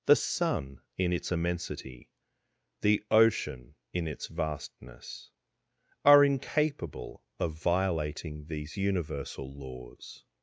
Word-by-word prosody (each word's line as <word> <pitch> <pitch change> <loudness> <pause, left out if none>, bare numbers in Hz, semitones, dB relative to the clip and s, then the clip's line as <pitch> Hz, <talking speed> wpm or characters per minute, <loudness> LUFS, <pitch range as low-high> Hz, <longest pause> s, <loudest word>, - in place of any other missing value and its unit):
The - - +8
sun 70 -1 -1 0.2
in 90 -1 +1
its 85 - -2
immensity, 85 -7 -3 0.7
the 105 0 +3
ocean 110 - +3 0.2
in 85 -2 -1
its 75 - -5
vastness 75 -5 -7 0.7
are 145 0 +10
incapable 140 - -1 0.2
of 80 - -1
violating 80 -3 -1
these 75 +2 -6
universal 80 -8 -2
laws. 65 -3 -11
80 Hz, 100 wpm, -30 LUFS, 70-95 Hz, 0.7 s, are